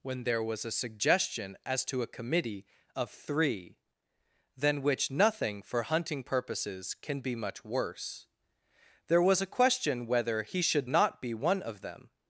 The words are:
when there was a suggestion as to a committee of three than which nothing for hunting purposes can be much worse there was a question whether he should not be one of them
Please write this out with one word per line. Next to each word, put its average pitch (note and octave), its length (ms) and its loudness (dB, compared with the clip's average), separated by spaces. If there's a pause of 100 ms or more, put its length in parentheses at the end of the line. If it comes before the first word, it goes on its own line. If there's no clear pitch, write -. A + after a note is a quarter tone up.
when B2+ 220 -6
there A#2 200 0
was A2+ 220 -4
a A#2 60 -4
suggestion A2+ 920 0
as C3 200 -2
to B2+ 160 -2
a A#2 60 -2
committee A#2+ 580 -2 (300)
of B2 160 -2
three B2+ 680 -2 (760)
than D3 260 0
which C3+ 280 0
nothing C3+ 500 2
for A#2+ 220 -2
hunting D#3 400 -2
purposes G#2+ 720 -4
can C#3 260 -6
be B2 140 -2
much A2 300 -6
worse G#2+ 640 -6 (840)
there F3 140 6
was F#3 180 6
a F#3+ 60 -2
question C#3+ 600 2
whether A2+ 360 2
he F3+ 180 -2
should C#3 280 2
not D#3+ 360 2
be A#2 120 -2
one D#3+ 280 0
of G#2+ 200 -8
them E2 280 -12 (200)